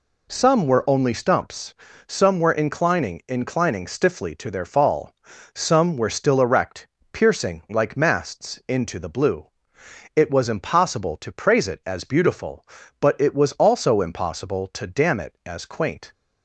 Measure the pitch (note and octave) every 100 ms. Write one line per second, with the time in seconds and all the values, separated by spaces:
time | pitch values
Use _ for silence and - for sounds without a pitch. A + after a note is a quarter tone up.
0 | _ _ _ - B3+ C4 C#3+ C3 - C3+
1 | B2+ A2+ - D#3+ - - - _ - -
2 | _ - G3 F#3 E3 D#3 D3+ - E3+ F3+
3 | A2 E2 - B2+ B2 E3 F3 G2+ F2 -
4 | F#3 - F2+ - - F#2 E2+ C#3+ C#3+ D#2
5 | - _ _ - - - - D#3+ F3 C#3
6 | G#2+ - D3 C3+ B2 A#2+ E2+ - - _
7 | _ - A3 F#3+ G#2+ E2 - A2 A2 -
8 | D#3+ F#2+ - - - - - B2+ A#2 F#2+
9 | E2+ G#2+ C#3+ D#2+ - _ _ _ - -
10 | - - D3+ C3+ A2+ G#2 - E3+ F3+ A#2
11 | F#2 D#2 - - - A#3 G2 D2+ - F#2
12 | D#2+ C#3+ E3 - E2 C#2 _ - - _
13 | C#3+ - C#3+ C#3 C#3+ - F3+ A#3 - G#2+
14 | E2+ - F2 D#2+ F#2 F#2+ F#2+ - G2 F2+
15 | E3 A#2+ C#2 _ - E2+ - - D#3 C#2+
16 | - _ _ _